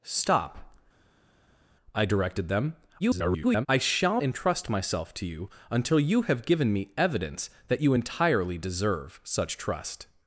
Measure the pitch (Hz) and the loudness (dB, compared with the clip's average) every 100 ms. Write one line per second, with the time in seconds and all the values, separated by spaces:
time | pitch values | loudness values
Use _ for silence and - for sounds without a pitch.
0 | - - - 175 143 - - - _ _ | -6 -2 2 2 0 -12 -18 -20 _ _
1 | _ _ _ _ _ _ _ _ - 110 | _ _ _ _ _ _ _ _ -8 -2
2 | 104 104 92 - 87 98 151 160 _ - | 2 2 2 -2 0 0 -2 -6 _ -2
3 | 214 185 190 170 247 220 131 131 - - | 0 0 0 0 2 2 2 0 2 0
4 | 185 226 139 - 185 175 - 101 - 90 | 2 2 -2 0 0 0 -2 -2 -2 -4
5 | 82 - 90 78 95 - - 120 120 160 | -6 -8 -8 -8 -10 -14 -2 -2 4 2
6 | 147 233 226 123 - 165 123 101 98 - | 4 2 2 -2 2 2 4 2 -2 -2
7 | 175 117 80 71 - - - 127 147 127 | 0 0 -4 -8 -12 -14 -4 2 4 2
8 | 117 - 170 117 90 85 92 87 104 85 | 0 0 2 2 0 -4 -6 -2 0 0
9 | 69 - - - 85 - - 80 - - | -6 -18 -6 -4 -4 -4 -6 -6 -8 -14
10 | - _ | -18 _